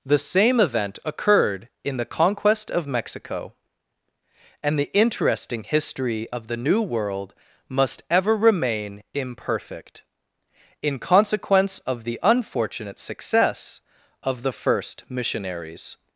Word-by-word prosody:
The 145 +2 +4
same 200 - +4
event 115 - +1
occurred 140 - +2
in 140 -2 -4
the 120 - -2
conquest 210 - +1
of 170 -4 -2
Mexico; 120 -4 -4 1.1
and 145 0 0
the 145 - -1
interesting 200 - +1
history 130 -7 +1
of 120 -2 -8
the 120 - -3
New 155 - +1
World 100 - -4 0.3
must 135 0 +1
ever 190 +5 +4
remain 120 - +1
imperfect, 130 -4 -6 0.8
in 145 -3 -1
consequence 195 - +4
of 125 -3 -5
the 120 0 -5
unfortunate 120 - 0
success - - +2 0.4
of 130 -2 -4
the 135 -2 -1
first - - -1
missionaries. 90 -10 -3
135 Hz, 115 wpm, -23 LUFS, 115-190 Hz, 1.1 s, The